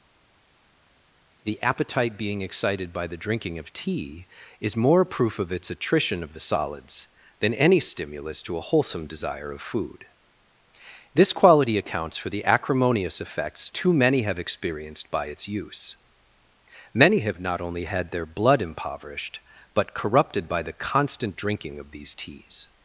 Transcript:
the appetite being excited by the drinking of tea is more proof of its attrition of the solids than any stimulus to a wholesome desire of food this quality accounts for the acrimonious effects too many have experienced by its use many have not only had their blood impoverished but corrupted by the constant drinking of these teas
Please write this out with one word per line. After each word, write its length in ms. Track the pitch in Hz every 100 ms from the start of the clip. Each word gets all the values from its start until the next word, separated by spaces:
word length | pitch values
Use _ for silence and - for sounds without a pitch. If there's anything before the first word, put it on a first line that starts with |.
| _ _ _ _ _ _ _ _ _ _ _ _ _ _
the 160 | 110 107
appetite 540 | 117 - 151 139 120 104
being 260 | 104 101
excited 500 | 92 - 107 98 90
by 140 | 87 85
the 100 | 85
drinking 420 | - 113 95 82
of 140 | 76
tea 540 | - 190 175 71 80 90 - - -
is 180 | 107 113
more 280 | 123 175
proof 340 | 180 - 117 -
of 120 | 87
its 200 | 90 -
attrition 520 | 90 - 160 - 90
of 100 | 80
the 60 | 78
solids 720 | - 78 71 71 67 - - _ - _
than 160 | 104
any 260 | 113 156 185
stimulus 640 | - - 73 73 76 76
to 140 | - 85
a 40 |
wholesome 460 | - 160 - 87 76
desire 440 | 76 76 71 73
of 100 | 71
food 440 | - 117 76 - - _ _ _ _ _ _ _ - - _
this 180 | 139 190
quality 440 | - 190 151 123 104
accounts 400 | - 90 80 -
for 120 | 98
the 160 | 101
acrimonious 760 | 107 113 - 131 127 117 87 -
effects 480 | - - 76 - -
too 240 | - 180
many 300 | 165 127 135
have 160 | 104 90
experienced 720 | 85 - 87 78 78 76 -
by 160 | 80 73
its 220 | 73 -
use 480 | 104 76 - - - _ _ _ _ _ _ _ - -
many 260 | 107 160 208
have 200 | 107 85
not 200 | 92 87
only 240 | 87 87
had 260 | 85 95 85
their 160 | 90 80
blood 340 | 98 113 139
impoverished 800 | 85 78 78 71 73 71 - - _ - -
but 200 | - 98
corrupted 540 | - 107 123 147 104 82
by 140 | 87
the 100 | 80
constant 640 | - - 135 143 - 110 -
drinking 420 | 101 104 76 71
of 120 | 69
these 240 | 73 73
teas 560 | - - 69 - - - _